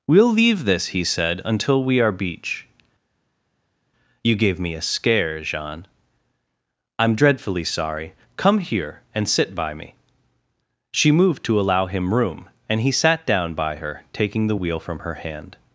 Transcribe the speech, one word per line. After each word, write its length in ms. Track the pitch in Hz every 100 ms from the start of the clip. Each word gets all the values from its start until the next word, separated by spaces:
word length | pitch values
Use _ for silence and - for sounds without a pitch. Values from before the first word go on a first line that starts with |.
| -
"We'll 240 | 175 240
leave 340 | 220 233 208
this," 220 | 113 87 -
he 160 | 90
said, 380 | 87 - 85 90
"until 380 | 110 107 - 135
we 160 | 131 127
are 120 | 113
beach. 560 | 92 92 82 - - - _ _ _ _ _ _ _ _ _ _ _ _ _ _ _
You 120 | 117 107
gave 240 | 104 85
me 140 | 87
a 80 | 80
scare, 580 | - - 120 110 82 78
Jean." 460 | 78 78 76 78 101 _ _ _ _ _ _ _ _ _ _ -
"I'm 160 | 113 110
dreadfully 480 | 143 143 - 90
sorry. 500 | 82 - 78 78 82 _ _ -
Come 220 | 196 214
here, 420 | 170 104 76 - _
and 140 | 107 104
sit 280 | - 143 95
by 180 | 78
me." 220 | 76 - _ _ _ _ _ _ _ _ _ _
She 200 | - 151
moved 320 | 156 190 135
to 160 | - 104
allow 260 | 98 92 92
him 280 | 92 90
room, 360 | 117 104 82 95 _ -
and 140 | 113
he 100 | 127
sat 340 | 127 160 160 -
down 280 | 98 85
by 220 | 80 78 78
her, 280 | 76 73 _
taking 360 | - 107 110 107
the 80 |
wheel 260 | 104 87 82
from 200 | - 80
her 140 | 80
hand. 420 | 80 82 76 85 - _